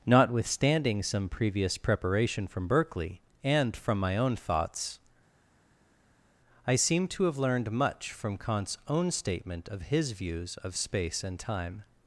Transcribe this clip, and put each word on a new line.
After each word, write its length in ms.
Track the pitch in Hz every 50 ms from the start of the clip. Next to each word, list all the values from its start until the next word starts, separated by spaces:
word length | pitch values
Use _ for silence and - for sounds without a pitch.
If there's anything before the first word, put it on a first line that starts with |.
| _
Notwithstanding 960 | 110 120 127 127 117 120 117 107 - - - - 139 156 160 143 123 104 104 95
some 260 | - - 101 98 92
previous 480 | - - 117 107 95 101 95 90 -
preparation 720 | - - - 110 - - 90 95 104 120 - - - 98
from 200 | 90 - - 92
Berkeley, 540 | 87 127 151 160 - - 90 82 85 90 - _ _ _ _ -
and 320 | 135 147 151 135 117 -
from 240 | - - - 110 98
my 180 | 95 92 92
own 180 | 104 127 131 117
thoughts, 640 | - - - 85 80 82 - - - - - - - _ _ _ _ _ _ _ _ _ _ _ _ _ _ _ _ _ _ _ _ _ _ _ _ _ _ _ _ _ _ - - _
I 100 | - 127
seem 320 | 127 - - 165 175 185 180
to 160 | - - 190
have 120 | 175 147
learned 340 | 135 135 131 127 123 113 107
much 420 | 107 123 139 117 - - - -
from 260 | - - - 107 101 98
Kant's 400 | - - 110 104 98 - - - - -
own 220 | 147 165 175 180
statement 580 | 165 - - 107 90 82 - 92 87 85 -
of 160 | - 101 98 82
his 280 | - 143 160 160 131
views 460 | 107 92 92 87 85 85 85 90 -
of 180 | - - 95 90
'Space 480 | - - - - 101 87 85 - - -
and 160 | 95 92 90
Time.' 460 | - - 110 92 87 87 90 104 104 _ _ _ _